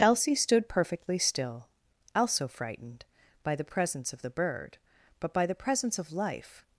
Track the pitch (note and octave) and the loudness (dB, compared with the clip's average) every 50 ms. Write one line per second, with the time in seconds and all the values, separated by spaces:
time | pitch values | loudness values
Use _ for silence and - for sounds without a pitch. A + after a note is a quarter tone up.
0 | G#3+ A3 A#3+ - - D4+ C#4+ - - - A#3 A#3 A3+ - - F#3 E3+ - F3 - | 8 6 6 6 4 2 2 2 4 4 4 4 4 2 0 0 2 2 -2 -8
1 | _ - F3+ F3+ - - - C#3+ C3 B2 A#2 A#2+ A#2+ _ _ _ _ _ _ _ | _ -4 -2 0 0 0 0 -2 -4 -4 -6 -12 -16 _ _ _ _ _ _ _
2 | _ _ _ - F3+ F3 - - C#3+ C3 - - A#2+ A2+ A2 - - A#2+ A#2+ B2 | _ _ _ 0 2 2 0 -2 -2 -4 -6 -8 -8 -8 -8 -10 -12 -16 -14 -16
3 | - _ _ _ _ _ _ _ _ D3+ D3+ C#3+ D3+ - - F#3+ F3+ E3 - C#3 | -20 _ _ _ _ _ _ _ _ -4 -2 -2 -4 -4 -2 -2 0 0 -2 -6
4 | B2+ - - B2+ - B2+ - - F3 F3 B2+ - - - - _ _ _ _ _ | -8 -8 -10 -8 -10 -6 -2 -2 -2 -2 -2 -6 -10 -12 -18 _ _ _ _ _
5 | _ _ _ _ - D#3+ - F#3 F3 F3 F#3 - - C4+ C4+ - - A#3 - - | _ _ _ _ -8 -2 0 0 0 0 -2 -4 -2 -2 0 0 0 -2 -4 -4
6 | E3+ D#3 D#3 F3+ G#3+ F#3+ C3+ - - - - - _ _ _ | -6 -6 -4 -4 -4 -4 -4 -8 -10 -16 -20 -20 _ _ _